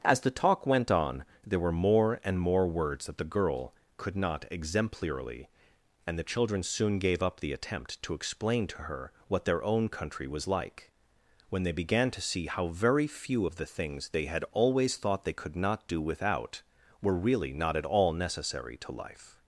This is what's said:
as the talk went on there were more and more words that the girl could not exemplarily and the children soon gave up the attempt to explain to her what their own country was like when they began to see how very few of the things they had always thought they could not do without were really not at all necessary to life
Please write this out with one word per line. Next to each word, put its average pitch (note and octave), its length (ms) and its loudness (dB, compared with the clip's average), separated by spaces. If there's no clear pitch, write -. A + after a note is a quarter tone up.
as C#3 180 6
the C3 100 2
talk - 340 2
went C3 240 2
on D2 360 2
there G2 140 0
were E2+ 120 2
more G#2+ 520 4
and F#2 160 0
more F2+ 280 4
words D#2+ 380 -2
that - 140 -12
the D#2+ 140 -6
girl C#2+ 380 0
could F#2+ 180 -8
not F2+ 340 -2
exemplarily D#2 960 -4
and E2+ 100 -4
the E2 140 -6
children G#2+ 320 0
soon G#2 340 2
gave F2+ 240 2
up F#2 180 0
the D2 140 -4
attempt - 480 -8
to E2+ 140 -4
explain A2 520 -2
to - 100 -12
her D2 340 -10
what F#2 180 0
their F2 180 2
own A2 260 2
country C#2+ 380 -8
was D2+ 200 -4
like F2+ 420 -4
when F#2+ 120 0
they F2 160 0
began A2 320 4
to - 120 -8
see F2 260 -2
how F2+ 200 -2
very A#2 380 2
few B2+ 400 -2
of E2+ 140 0
the D2+ 100 -4
things D2 440 -8
they D#2 160 0
had D#2+ 260 -4
always C3 420 4
thought G2+ 300 -2
they - 80 0
could D#2 240 -8
not G2 320 0
do E2 120 0
without D#2 600 -2
were G2 120 4
really G2 360 2
not D#2 240 0
at D2+ 100 0
all F#2 280 4
necessary C#2 640 -4
to - 160 -10
life - 420 -14